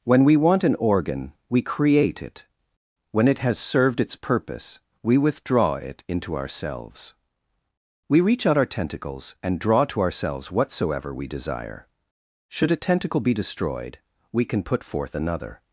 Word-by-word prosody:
When 125 +2 +6
we 150 +3 +8
want 170 +6 +5
an - - +4
organ, 75 -11 0
we 125 0 +2
create 145 +2 +2
it. - - -15 0.7
When 110 +3 +4
it 135 - +4
has 120 -4 0
served 130 -3 +2
its - - -1
purpose, - - -4 0.2
we 120 +3 +4
withdraw 135 -4 +2
it - - -11
into 90 -1 -4
ourselves. 70 0 -8 1.0
We 150 - +7
reach 225 +5 +3
out 150 -2 +4
our 135 - +5
tentacles 70 - -7
and 90 -2 -2
draw 110 - +4
to 110 - -4
ourselves 75 -6 -3
whatsoever 70 -1 -2
we 70 +1 -8
desire. - - -8 0.6
Should 155 +1 0
a - - +5
tentacle 180 +2 0
be 125 -1 +1
destroyed, 65 - -5 0.3
we 120 +1 +1
can 105 -4 -2
put 85 - -3
forth 70 +1 -6
another. 80 +2 -5
115 Hz, 155 wpm, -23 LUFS, -, 1.0 s, we